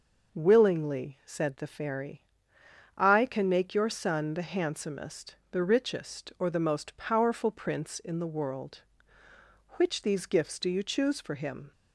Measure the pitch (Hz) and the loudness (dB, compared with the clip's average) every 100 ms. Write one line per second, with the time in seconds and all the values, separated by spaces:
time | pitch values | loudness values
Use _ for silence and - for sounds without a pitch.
0 | _ _ _ 175 160 226 208 165 151 135 | _ _ _ 0 6 8 8 4 -2 -4
1 | 135 135 - - 151 135 151 - 147 135 | -6 -12 -18 -4 -4 -4 -12 -6 -6 -6
2 | 139 147 _ _ _ _ - - - - | -8 -14 _ _ _ _ -20 -20 -20 0
3 | 190 208 254 220 190 180 185 208 226 - | 4 6 4 0 2 2 2 -2 -2 -2
4 | 202 156 151 160 160 185 160 151 165 135 | -2 -2 -2 -6 -6 -4 -4 -4 -8 -8
5 | - - - - _ 185 180 240 - - | -12 -14 -18 -20 _ -4 2 2 2 -8
6 | - - - - 180 165 160 151 - - | -10 -14 -16 -4 -2 0 0 0 -6 -14
7 | - 226 233 233 220 - - 147 156 - | -2 2 2 0 -4 -2 -4 -4 -6 -10
8 | - 165 170 156 139 131 131 - _ _ | -6 -4 -4 -2 -4 -4 -10 -16 _ _
9 | _ - - - - _ _ - 349 - | _ -20 -20 -20 -20 _ _ 0 0 0
10 | 220 196 - 180 147 - 180 185 202 - | 0 -2 2 0 0 -4 -2 -2 -2 0
11 | 277 277 - 139 147 131 143 _ _ | 0 0 -6 -6 -6 -8 -16 _ _